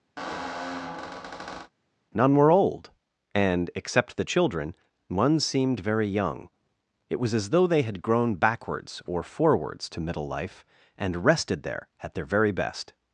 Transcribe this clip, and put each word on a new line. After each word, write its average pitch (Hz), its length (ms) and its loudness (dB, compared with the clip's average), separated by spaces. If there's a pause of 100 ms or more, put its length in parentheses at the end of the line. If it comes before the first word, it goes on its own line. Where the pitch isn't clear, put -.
(2250)
None 131 220 4
were 147 140 8
old, 160 400 4 (440)
and 90 420 2
except - 400 -2
the 98 80 -2
children, 87 500 0 (340)
one 131 320 2
seemed 131 400 0
very 107 280 0
young; 95 420 -4 (580)
it - 120 -4
was 117 140 0
as 101 160 -2
though 175 160 4
they 165 160 2
had 110 200 -6
grown 117 340 2
backwards - 680 -2
or 85 160 -2
forwards 110 680 0
to - 100 -8
middle 80 280 -4
life 71 360 -8 (340)
and 87 260 -4
rested 107 400 2
there - 240 -8 (140)
at - 120 -10
their 85 100 -6
very 104 280 2
best. 82 420 -6 (200)